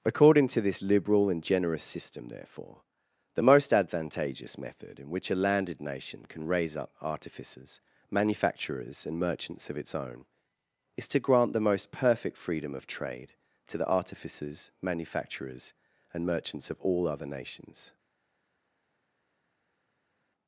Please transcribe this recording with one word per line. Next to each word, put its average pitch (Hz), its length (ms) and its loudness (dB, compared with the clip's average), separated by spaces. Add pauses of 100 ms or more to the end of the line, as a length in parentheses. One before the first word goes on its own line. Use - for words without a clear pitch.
According 147 440 8
to 123 140 2
this 98 200 0
liberal 101 480 4
and 82 140 0
generous 87 400 2
system, - 460 -8
therefore, 50 520 -14 (540)
the - 80 2
most 139 280 8
advantageous 80 880 0
method 60 420 -12
in 69 120 -12
which 90 180 -4
a 98 60 0
landed 92 440 0
nation 69 480 -8
can 78 200 -8
raise 85 280 0
up 71 140 -6 (120)
artificers, - 800 -10 (300)
manufacturers, 95 960 -2
and 82 140 -4
merchants 87 500 -4
of 71 80 -4
its 73 160 -8
own, 64 320 -8 (720)
is - 120 -6
to 143 100 2
grant 123 340 4
the 107 140 2
most 98 240 0
perfect - 440 2
freedom 76 380 -4
of 65 140 -10
trade 65 480 -8 (320)
to - 100 -8
the 82 100 0
artificers, - 960 -4
manufacturers, 80 920 -6 (400)
and 85 120 -4
merchants 82 440 -4
of 80 100 -6
all 90 260 0
other 73 200 -4
nations. - 680 -12 (2500)